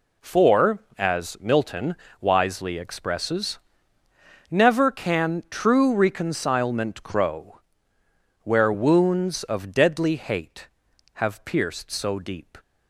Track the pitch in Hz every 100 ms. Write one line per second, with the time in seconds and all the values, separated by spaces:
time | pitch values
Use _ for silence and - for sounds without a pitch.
0 | _ _ - 180 156 104 185 214 _ -
1 | 95 87 85 - 98 147 - 87 139 175
2 | - _ 98 92 92 92 92 85 87 -
3 | 92 87 - 175 208 - _ _ _ _
4 | _ _ _ - _ 175 233 233 269 -
5 | 175 165 160 165 - - 220 254 269 214
6 | 190 - 165 156 143 127 123 117 110 -
7 | - 107 87 78 - - _ _ _ _
8 | _ _ _ _ 107 113 110 101 127 175
9 | 180 180 180 170 - 107 98 110 165 156
10 | 160 160 - 98 78 - - _ _ _
11 | _ - 110 - - 160 87 - - -
12 | 104 98 95 90 - - _ _